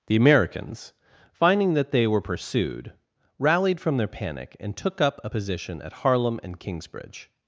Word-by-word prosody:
The 110 - +2
Americans, 125 - +3 0.4
finding 185 +1 +4
that 140 -2 0
they 120 -4 +3
were 110 -1 +1
pursued, - - -4 0.5
rallied 175 +5 +3
from 155 -5 -1
their 110 -3 0
panic - - -9
and 105 0 -8
took 190 - -4
up 140 -1 +2
a - - -6
position 100 -6 -6
at - - -12
Harlem 120 -3 +1
and 90 -2 -11
Kingsbridge. 85 -5 -12
125 Hz, 160 wpm, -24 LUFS, 105-160 Hz, 0.5 s, finding